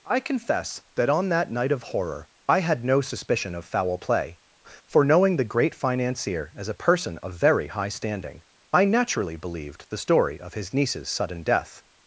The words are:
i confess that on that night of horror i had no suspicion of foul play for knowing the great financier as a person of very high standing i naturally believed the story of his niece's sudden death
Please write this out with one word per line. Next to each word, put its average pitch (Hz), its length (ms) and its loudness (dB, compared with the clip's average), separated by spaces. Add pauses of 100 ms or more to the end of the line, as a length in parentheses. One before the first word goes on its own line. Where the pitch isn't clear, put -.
i 220 160 0
confess 143 640 -2 (140)
that 120 140 4
on 170 200 2
that 170 220 2
night 123 220 0
of 127 100 -2
horror 80 460 -4 (180)
i 170 140 4
had 156 240 -2
no 135 160 4
suspicion - 520 -4
of 85 120 -8
foul 90 320 0
play 90 420 -2 (460)
for 135 180 4
knowing 180 340 6
the 131 60 2
great 117 320 0
financier 123 800 -2
as 101 140 -8
a 107 40 -4
person 170 440 0
of 92 160 -8
very 95 340 2
high 101 220 -6
standing 87 540 -6 (280)
i 180 140 4
naturally 196 500 0
believed 82 540 -8
the 107 80 -6
story 101 440 2
of 90 140 -12
his 101 200 -8
niece's 131 360 -2
sudden 87 320 -4
death 95 400 0 (240)